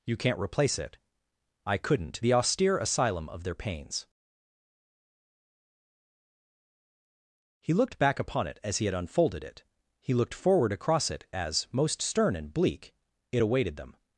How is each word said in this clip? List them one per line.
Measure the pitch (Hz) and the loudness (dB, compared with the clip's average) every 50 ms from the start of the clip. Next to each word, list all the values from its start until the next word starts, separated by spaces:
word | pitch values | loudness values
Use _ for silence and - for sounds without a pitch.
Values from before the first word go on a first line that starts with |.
| _ | _
You | - 117 | -4 -4
can't | - - 127 120 - | 0 0 0 0 0
replace | 95 - - - 147 127 - - | -4 -2 0 0 2 2 0 -2
it. | 73 - - _ _ _ _ _ _ _ _ _ _ _ _ _ _ | -6 -8 -10 _ _ _ _ _ _ _ _ _ _ _ _ _ _
I | 101 101 | -2 -2
couldn't" | 95 - - 156 - 82 71 - - | -2 2 0 0 0 0 -6 -6 0
The | 117 117 123 | 2 4 4
austere | 123 123 - - - 190 190 196 | 4 4 2 0 2 2 2 2
asylum | - 110 - - - 131 113 95 85 78 73 | 0 0 -2 0 0 0 0 0 -2 -6 -8
of | - 85 85 | -10 -8 -6
their | 92 82 | -6 -6
pains. | - - 107 87 73 69 - - - - _ _ _ _ _ _ _ _ _ _ _ _ _ _ _ _ _ _ _ _ _ _ _ _ _ _ _ _ _ _ _ _ _ _ _ _ _ _ _ _ _ _ _ _ _ _ _ _ _ _ _ _ _ _ _ _ _ _ _ _ _ _ _ _ _ _ _ _ _ _ _ | -6 -6 -8 -6 -8 -10 -8 -10 -10 -10 _ _ _ _ _ _ _ _ _ _ _ _ _ _ _ _ _ _ _ _ _ _ _ _ _ _ _ _ _ _ _ _ _ _ _ _ _ _ _ _ _ _ _ _ _ _ _ _ _ _ _ _ _ _ _ _ _ _ _ _ _ _ _ _ _ _ _ _ _ _ _
He | _ - 160 | _ 0 2
looked | 196 262 - - _ | 2 2 0 2 _
back | 143 139 135 - | 2 2 2 0
upon | 117 - - 135 101 | -6 -4 -2 -2 -2
it | 76 64 - - | -2 -6 -8 -6
as | 107 95 | -4 -2
he | - 107 | 0 0
had | 98 92 | 0 0
unfolded | 90 87 - - 170 170 127 87 78 - | -2 -4 -2 2 2 2 2 2 -4 -10
it. | - - - _ _ _ _ _ _ _ _ | -12 -14 -18 _ _ _ _ _ _ _ _
He | _ - 127 | _ 0 2
looked | 120 117 - - | 2 2 0 -4
forward | - - 185 196 175 123 104 | -2 2 4 4 4 4 2
across | 101 - - - 160 151 - - | 0 -2 0 2 2 2 2 -2
it | 80 69 - _ | -4 -6 -10 _
as, | - 92 87 78 78 - - _ | -6 -4 -4 -2 -2 -4 -4 _
most | - 123 151 151 - - | 0 0 0 0 0 -4
stern | - - - 220 220 180 101 | -4 -2 0 2 2 2 0
and | 82 76 76 | -2 -6 -6
bleak, | - 160 180 135 71 - - - _ _ _ _ _ _ _ _ | -2 0 0 0 0 -2 -14 -20 _ _ _ _ _ _ _ _
it | - 123 | 0 0
awaited | 113 104 120 135 120 87 73 | 2 2 2 0 0 -2 -4
them. | 71 67 62 - _ _ _ _ | -8 -14 -16 -18 _ _ _ _